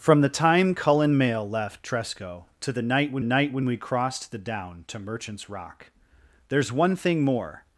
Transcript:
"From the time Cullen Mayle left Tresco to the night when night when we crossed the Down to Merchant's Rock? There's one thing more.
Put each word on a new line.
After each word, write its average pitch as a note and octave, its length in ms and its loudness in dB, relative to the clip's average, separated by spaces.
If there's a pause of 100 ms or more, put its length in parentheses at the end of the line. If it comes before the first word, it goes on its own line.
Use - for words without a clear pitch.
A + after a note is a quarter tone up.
"From D3+ 200 6
the C#3 80 4
time F3 440 2
Cullen D3 460 4
Mayle A2+ 320 0
left G#2+ 340 -6
Tresco F#2+ 600 -8 (160)
to C#3 100 -4
the A#2+ 100 -4
night C3 300 0
when B2+ 140 -4
night C3 300 2
when C3 140 -2
we A#2+ 120 0
crossed B2+ 540 -4
the A#2+ 80 -10
Down F2+ 480 -8
to - 100 -12
Merchant's G#2+ 520 -10
Rock? F#2 380 -14 (640)
There's C3+ 220 2
one E3+ 240 2
thing E3+ 280 0
more. A#2+ 420 -2 (120)